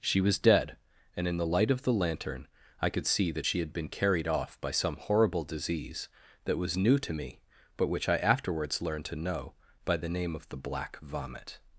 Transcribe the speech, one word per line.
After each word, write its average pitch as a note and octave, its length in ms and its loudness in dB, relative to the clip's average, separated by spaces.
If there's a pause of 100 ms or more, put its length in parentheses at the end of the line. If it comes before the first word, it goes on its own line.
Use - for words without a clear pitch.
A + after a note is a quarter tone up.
She - 160 2
was F#2+ 200 2
dead, G#2 360 6 (400)
and F2+ 120 -2
in F2 100 0
the E2+ 80 0
light F2 240 4
of B2+ 140 0
the B2+ 100 2
lantern D#2+ 540 -2 (340)
I F2 80 2
could E2+ 160 -2
see F2+ 260 2
that D2+ 140 -4
she - 160 0
had D#2 140 -4
been D#2+ 160 -4
carried F2 400 0
off D#2 320 -2
by C2+ 100 -4
some - 240 -2
horrible G#2 480 2
disease D#2 640 -6 (380)
that E2 120 0
was F2+ 200 -2
new A2+ 220 4
to - 120 -6
me, D2 300 -6 (340)
but E2+ 140 2
which E2+ 180 -2
I F2 80 4
afterwards E2+ 680 0
learned D#2 240 -2
to D2 120 -6
know E2 360 -4 (300)
by F2 140 2
the E2 120 -4
name F2 260 -2
of D2+ 120 -12
the C#2 100 -8
Black C#2 440 -6
Vomit. - 580 -8 (180)